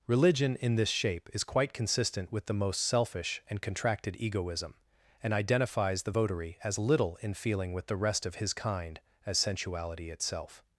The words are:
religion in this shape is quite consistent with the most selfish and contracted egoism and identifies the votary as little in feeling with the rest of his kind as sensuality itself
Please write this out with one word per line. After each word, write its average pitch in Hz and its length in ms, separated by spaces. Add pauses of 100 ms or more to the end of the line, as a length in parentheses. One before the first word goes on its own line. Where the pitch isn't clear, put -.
religion 135 480
in 120 200
this 110 140
shape 90 420
is 104 120
quite 135 300
consistent 107 580
with 107 160
the 107 80
most 98 260
selfish - 680
and 104 120
contracted 101 560
egoism 87 560 (480)
and 110 100
identifies 104 720
the 107 80
votary 92 540
as 104 140
little 107 420
in 104 140
feeling 98 400
with 92 140
the 104 100
rest 104 280
of 107 100
his 104 180
kind 87 480 (240)
as 98 120
sensuality 85 720
itself - 540 (160)